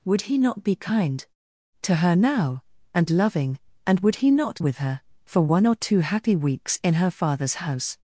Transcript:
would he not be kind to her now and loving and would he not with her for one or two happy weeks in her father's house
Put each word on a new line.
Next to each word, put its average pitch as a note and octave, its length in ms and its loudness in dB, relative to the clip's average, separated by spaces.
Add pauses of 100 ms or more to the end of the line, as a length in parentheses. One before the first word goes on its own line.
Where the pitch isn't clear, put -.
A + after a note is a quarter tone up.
would G3 180 0
he C#4 180 -2
not B3+ 240 -2
be G3 120 0
kind E3+ 480 -2 (600)
to F3 140 2
her E3+ 180 2
now F3+ 480 0 (280)
and E3+ 200 0
loving D#3+ 480 0 (260)
and F#3 140 2
would G#3 160 2
he C#4 160 2
not C#4 320 -2
with C#3+ 220 -4
her C3+ 220 -6 (260)
for F3+ 160 0
one E3+ 240 2
or A#3 80 2
two - 240 0
happy G3 360 0
weeks C#3+ 480 -4
in E3+ 120 2
her F3 160 0
father's C#3+ 440 -2
house C#3+ 440 -6 (180)